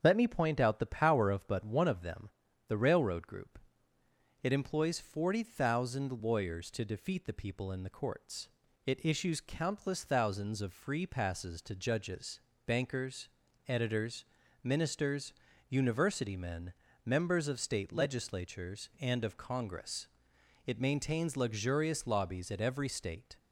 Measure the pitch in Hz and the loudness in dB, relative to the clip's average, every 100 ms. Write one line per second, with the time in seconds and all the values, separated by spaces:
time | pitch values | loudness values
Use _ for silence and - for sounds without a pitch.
0 | 160 202 240 - 160 151 117 107 - - | 8 8 4 4 2 6 4 4 -4 4
1 | 156 147 101 98 - 92 107 123 175 92 | 6 8 6 4 0 -2 0 2 2 2
2 | 85 85 104 _ _ _ _ 107 127 170 | -4 -8 -12 _ _ _ _ 2 6 6
3 | 117 85 - 104 - - - _ _ _ | 4 0 -6 -12 -12 -18 -20 _ _ _
4 | _ _ _ _ 131 139 139 156 160 170 | _ _ _ _ 0 0 0 0 0 0
5 | - 156 175 220 220 - 123 120 123 131 | -6 -2 0 0 -2 0 2 4 0 -2
6 | 139 123 110 113 92 85 - - 107 110 | -4 -2 2 2 2 -4 -6 -6 -4 -4
7 | - 185 - - 101 - 95 92 92 - | -2 -4 -4 -6 -8 -6 -6 -4 -8 -4
8 | 135 - _ - - _ _ _ - 131 | -6 -6 _ -12 -12 _ _ _ -4 0
9 | 160 151 185 156 - - 170 208 - 180 | 0 0 0 -2 -6 -4 -4 -2 -4 -4
10 | - 131 110 101 101 107 101 - - 147 | 2 2 2 0 -4 -4 -4 -6 -4 -4
11 | 185 131 98 90 92 82 - 95 120 113 | -2 -2 -2 -2 -8 -10 -10 -4 0 0
12 | 101 92 - - _ _ - 117 127 131 | -2 -10 -10 -14 _ _ -2 0 0 -2
13 | 131 - - _ _ _ - 120 117 110 | -4 -8 -16 _ _ _ -2 0 2 0
14 | 113 - - _ _ _ 123 143 160 - | -2 -6 -16 _ _ _ 0 2 0 0
15 | 143 143 - _ _ _ _ 131 131 113 | -2 -2 -6 _ _ _ _ 2 2 4
16 | 190 - 104 95 90 85 87 - _ _ | 2 2 -4 -4 -6 -6 -10 -14 _ _
17 | - 139 175 175 147 127 - 107 98 170 | 0 0 2 0 0 -4 -2 -2 -2 0
18 | 143 127 - 95 90 - 90 101 - - | 0 -2 -4 -8 -8 -8 -10 -10 -14 -6
19 | 127 123 110 - - 127 110 87 - - | -2 0 -2 -6 -6 -6 -4 -8 -8 -10
20 | - _ _ _ _ _ - 113 135 143 | -10 _ _ _ _ _ -6 -2 0 0
21 | - 160 165 131 120 107 117 143 156 156 | 0 0 0 0 0 0 0 2 0 -2
22 | - 104 90 92 87 95 117 131 139 - | 0 0 0 -4 -6 -2 -2 0 -4 -4
23 | 90 82 - - _ | -6 -8 -12 -20 _